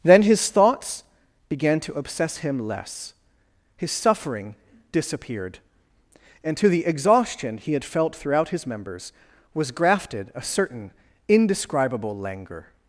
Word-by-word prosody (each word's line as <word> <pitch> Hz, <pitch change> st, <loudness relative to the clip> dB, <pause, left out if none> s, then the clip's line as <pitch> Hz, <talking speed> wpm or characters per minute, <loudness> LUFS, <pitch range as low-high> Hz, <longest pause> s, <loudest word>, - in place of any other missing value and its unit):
Then 185 Hz, +5 st, +10 dB
his 215 Hz, -1 st, +5 dB
thoughts 210 Hz, +6 st, +3 dB, 0.5 s
began 155 Hz, +1 st, +1 dB
to 155 Hz, -, -8 dB
obsess 155 Hz, +3 st, -4 dB
him 135 Hz, -8 st, -4 dB
less; 110 Hz, -, -8 dB, 0.6 s
his 175 Hz, -, -5 dB
suffering 125 Hz, -, 0 dB, 0.4 s
disappeared 110 Hz, -, -5 dB, 0.8 s
and 155 Hz, 0 st, -3 dB
to 210 Hz, -, +5 dB
the 175 Hz, -3 st, +2 dB
exhaustion 195 Hz, -, +2 dB
he 155 Hz, +7 st, -4 dB
had 140 Hz, -, -2 dB
felt 160 Hz, -1 st, -1 dB
throughout 155 Hz, 0 st, 0 dB
his 170 Hz, -4 st, -5 dB
members 100 Hz, -6 st, -10 dB, 0.4 s
was 155 Hz, -5 st, -2 dB
grafted 170 Hz, -, +1 dB
a 125 Hz, -, -10 dB
certain 120 Hz, -, -3 dB, 0.4 s
indescribable 140 Hz, -, +2 dB
languor. 95 Hz, -4 st, -11 dB
155 Hz, 125 wpm, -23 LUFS, 110-180 Hz, 0.8 s, Then